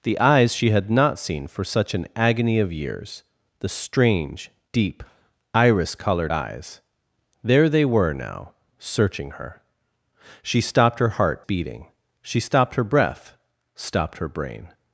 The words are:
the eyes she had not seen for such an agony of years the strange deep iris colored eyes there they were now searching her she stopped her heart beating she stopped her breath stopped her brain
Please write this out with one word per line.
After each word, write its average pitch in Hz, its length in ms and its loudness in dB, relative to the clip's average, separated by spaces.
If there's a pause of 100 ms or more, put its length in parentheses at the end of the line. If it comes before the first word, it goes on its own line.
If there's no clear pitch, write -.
the 107 160 -2
eyes 127 360 4
she 117 160 2
had 101 180 2
not 135 300 2
seen 73 280 -6
for - 160 -8
such 107 300 -2
an 90 220 -4
agony 117 440 2
of 98 120 0
years 69 520 -10 (360)
the 98 100 -4
strange 92 800 0 (220)
deep 101 320 -2 (500)
iris 113 420 4
colored 85 380 -2
eyes 69 500 -8 (600)
there 139 260 4
they 151 160 2
were 104 280 2
now 50 400 -10 (260)
searching 87 520 -2
her - 300 -16 (840)
she - 180 0
stopped 120 380 2
her 117 100 2
heart 90 320 0
beating 73 460 -6 (340)
she - 180 -4
stopped 127 360 0
her 123 80 -2
breath 113 520 -2 (400)
stopped - 440 -6
her 78 100 -6
brain 69 400 -10 (240)